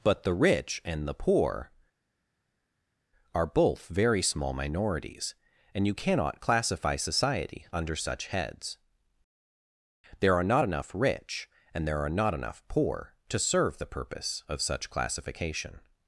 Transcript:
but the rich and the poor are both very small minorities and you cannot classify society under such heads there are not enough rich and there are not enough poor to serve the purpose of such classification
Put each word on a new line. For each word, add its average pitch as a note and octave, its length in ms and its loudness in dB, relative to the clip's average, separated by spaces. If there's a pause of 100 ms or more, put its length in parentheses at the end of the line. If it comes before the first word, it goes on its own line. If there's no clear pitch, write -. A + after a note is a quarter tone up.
but G2 200 4
the F#2+ 100 2
rich - 500 2
and D2+ 240 -4
the D2 60 -4
poor D2 580 0 (1600)
are E2 140 2
both B2+ 400 4
very G2+ 340 4
small C#2 320 0
minorities D2 840 -2 (380)
and G2+ 140 2
you G2+ 80 2
cannot B2+ 480 0
classify F#2+ 560 0
society - 760 -2
under E2 240 -2
such - 320 -6
heads - 500 -6 (1400)
there F#2+ 160 6
are F2 80 4
not B2 220 4
enough D#2+ 320 -2
rich - 520 -2 (280)
and E2 120 0
there D2+ 160 0
are D2 60 0
not F#2 260 2
enough A#1+ 340 -8
poor - 460 -2 (140)
to A#2 100 -2
serve D#3+ 380 0
the - 160 -10
purpose - 560 -8
of D2+ 140 -4
such - 280 -4
classification D2+ 920 -6 (260)